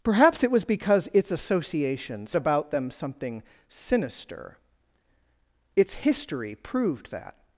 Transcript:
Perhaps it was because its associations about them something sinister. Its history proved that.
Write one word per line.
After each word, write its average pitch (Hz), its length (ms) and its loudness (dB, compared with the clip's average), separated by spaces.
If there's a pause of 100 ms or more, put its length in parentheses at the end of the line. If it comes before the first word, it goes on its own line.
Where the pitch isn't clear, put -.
Perhaps 254 400 6
it 247 80 2
was 233 120 4
because 202 500 2
its 196 180 4
associations 139 1040 -4
about 147 340 0
them 131 200 -2
something 127 520 -8 (260)
sinister. - 880 -4 (1160)
Its 196 180 4
history 120 600 -2
proved 185 560 -2
that. - 260 -12 (220)